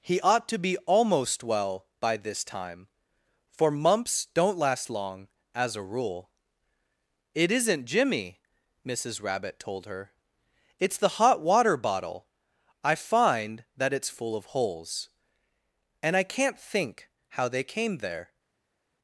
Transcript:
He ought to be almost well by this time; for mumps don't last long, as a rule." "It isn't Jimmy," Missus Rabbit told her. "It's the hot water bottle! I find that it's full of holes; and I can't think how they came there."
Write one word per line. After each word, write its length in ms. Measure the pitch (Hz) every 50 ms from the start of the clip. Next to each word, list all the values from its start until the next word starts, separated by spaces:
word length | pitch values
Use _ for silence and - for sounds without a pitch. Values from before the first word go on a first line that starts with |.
He 180 | _ - 175 180
ought 280 | - 185 214 233 226 -
to 80 | 226
be 200 | 196 170 185 180 180 _
almost 560 | - 185 214 240 220 185 143 123 - - - -
well 420 | 117 110 104 101 98 95 95 _ _ _ _
by 180 | - 113 113
this 260 | 107 95 107 101 - -
time; 440 | - - 98 92 90 87 90 95 _ _ _ _ _ _ _ _ _ _ _ _ _
for 180 | _ - 160 151
mumps 560 | 147 147 151 165 202 226 240 - - - - _ _
don't 240 | 165 170 202 202
last 320 | 175 151 135 127 - - -
long, 380 | 117 104 98 95 95 95 98 _ _ _ _ _ _
as 220 | 120 127 120 107
a 80 | 107 98
rule." 480 | 92 107 127 127 104 90 90 90 _ _ _ _ _ _ _ _ _ _ _ _ _ _ _ _ _ _ _ _ _ _
"It 160 | 156 170 175
isn't 340 | 220 254 240 226 180 147 123
Jimmy," 560 | - 135 214 269 277 208 123 95 90 95 _ _ _ _ _ _ _ _ _ _
Missus 380 | 131 123 - - 123 110 -
Rabbit 380 | 104 98 95 95 92 92 - _
told 260 | - 110 98 95 90
her. 300 | 101 98 95 98 _ _ _ _ _ _ _ _ _ _ _ _ _ _ _
"It's 180 | 185 190 -
the 240 | - 208 190 - -
hot 180 | 220 262 226 165
water 360 | 151 165 190 233 240 220 170
bottle! 500 | 127 110 110 95 95 90 82 87 90 _ _ _ _ _ _ _ _ _ _ _ _ -
I 120 | 147 156
find 680 | - - - 220 233 240 190 131 113 107 107 110 113 - _ _
that 160 | 131 131 135 139
it's 160 | 131 - -
full 260 | - - 120 113 110
of 100 | 107 92
holes; 640 | - - 139 123 101 87 82 82 - - - - _ _ _ _ _ _ _ _ _ _ _ _ _ _ _ _ _ _ _
and 160 | - 156 175
I 60 | 190 190
can't 360 | 185 - - 269 269 214 -
think 480 | - - - 208 165 113 - - - _ _ _ _
how 200 | _ - - 127
they 160 | 123 123 131 135
came 360 | - - 214 226 226 190 131
there." 340 | 104 90 85 82 90 _ _ _ _ _ _ _ _ _ _ _ _ _ _ _